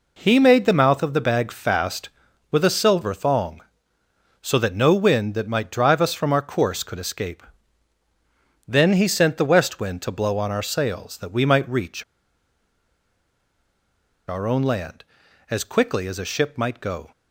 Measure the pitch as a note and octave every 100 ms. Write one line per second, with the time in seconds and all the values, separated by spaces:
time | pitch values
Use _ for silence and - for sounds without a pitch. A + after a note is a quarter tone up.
0 | _ _ G3 B3+ C4+ B3+ G#3 E3+ C3 C#3
1 | D#3 C#3+ B2 A#2 A#2 - - F2+ F#2 -
2 | - _ _ _ _ D3+ F3 - A3 F#3+
3 | G#2+ F#2+ C#3+ C3+ E2+ D#2 _ _ _ _
4 | _ _ _ _ - C3 A2 F#2 C3+ G3
5 | G3+ B2 G#2 G#2 G#2 A2+ G#2+ - B2+ D#3+
6 | E3 - D3 C#3+ C#3 - A2+ F2+ - F2+
7 | F2+ - F#2+ E2 - _ _ _ _ _
8 | _ _ _ _ _ _ - C3 E3 F#3+
9 | G3+ - E3 - C#3+ F3 - - G2 F2+
10 | - F#2 G#2 G2+ G#2 G#2 - - C3+ F2+
11 | - - F2 A2 C#3 C#3 B2+ B2+ F2 -
12 | - _ _ _ _ _ _ _ _ _
13 | _ _ _ _ _ _ _ _ _ _
14 | _ _ - F#2 G#2+ C3 C3+ A2 D2+ -
15 | - _ _ _ _ A2 - - B3 G2+
16 | F#2 G2 F#2 - C#3+ - A#2 A#2+ G#2 E2+
17 | D2+ _ _